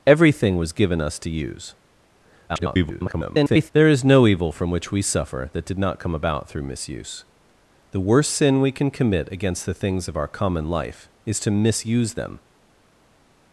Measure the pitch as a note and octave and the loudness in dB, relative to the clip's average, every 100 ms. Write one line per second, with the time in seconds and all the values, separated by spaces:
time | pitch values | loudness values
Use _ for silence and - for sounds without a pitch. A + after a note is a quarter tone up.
0 | - D3+ E3 C#3 G#2+ F2+ E2 - G2 E2+ | 6 6 6 4 0 0 -2 0 2 2
1 | D2+ - F2 D#2+ C2 - - _ _ _ | -2 -6 -6 -6 -6 -10 -18 _ _ _
2 | _ _ _ _ _ E2 E2+ F#2+ D#2+ - | _ _ _ _ _ -4 -2 -2 -4 -6
3 | F2+ E2+ G1+ D3 C#3+ D3+ - D3+ D#3 C#3+ | -8 -6 -4 -2 2 2 2 2 4 4
4 | C3 C#3 A#2 F#2 E2+ - F2 F2 - G2+ | 6 6 6 4 -2 -4 -4 -4 -2 -4
5 | F#2+ E2+ C#2 B1+ C2+ E2+ - F#2+ G2 - | -2 -2 -4 -8 -8 -8 -6 -4 -4 -4
6 | F2+ D#2+ E2 D2 - D#2+ C2+ B1+ - B1 | -6 -4 -2 -4 -6 -10 -8 -10 -12 -12
7 | - - _ _ _ _ _ _ _ G2 | -12 -16 _ _ _ _ _ _ _ -4
8 | F#2 B2 D3+ - C#3+ C3+ C3+ C3 C#3 - | 2 4 2 2 2 4 0 0 -2 0
9 | B2 F#2 C#2+ F#2 F#2+ F2 - F2+ G2+ F#2 | 0 2 -2 -4 -4 -4 -6 -4 -2 -2
10 | F2 D#2+ D2 - G2+ E2+ D2+ E2+ B1 - | -4 -6 -6 -4 -2 -2 -2 -4 -4 -10
11 | - _ - G2+ A#2 G2+ A2+ - A2+ A#2+ | -20 _ -6 -4 0 2 2 0 0 0
12 | A2+ - G1+ G1+ _ _ _ _ _ _ | 0 -4 -10 -12 _ _ _ _ _ _
13 | _ _ _ _ _ | _ _ _ _ _